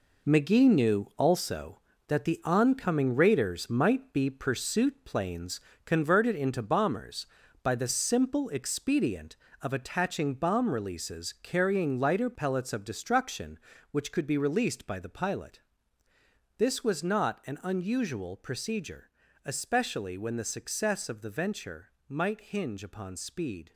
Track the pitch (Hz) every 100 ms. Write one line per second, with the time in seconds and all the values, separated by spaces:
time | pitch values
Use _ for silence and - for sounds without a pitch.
0 | _ _ 143 151 143 226 262 170 113 101
1 | 101 - 139 180 - 80 82 - _ _
2 | _ 147 - 160 - 185 240 262 - 151
3 | 135 120 185 196 101 87 - 120 170 262
4 | - 143 135 131 - 117 - 214 269 -
5 | - 120 92 85 87 - - _ - 165
6 | 147 190 233 175 135 127 104 170 196 95
7 | 64 - - _ - _ 127 123 123 -
8 | - 240 254 285 277 139 - - - 285
9 | 160 87 78 - _ - 139 131 - -
10 | 180 - 143 127 165 220 247 123 98 85
11 | - 85 85 - - 175 190 196 156 127
12 | 135 190 247 240 147 131 127 113 101 104
13 | - 247 - - 78 78 - - _ 147
14 | - - 143 147 143 175 214 - - 95
15 | 90 - 190 143 73 - _ _ _ _
16 | _ _ _ _ _ _ 240 262 240 175
17 | 175 208 139 - - 143 185 185 180 254
18 | 208 113 90 95 - 123 - 220 160 71
19 | _ _ _ _ - 131 - 240 240 -
20 | 98 92 113 117 107 117 - - 214 196
21 | - 110 107 104 190 202 101 80 - _
22 | _ 139 185 214 - 208 156 101 101 -
23 | 95 92 - - 156 90 78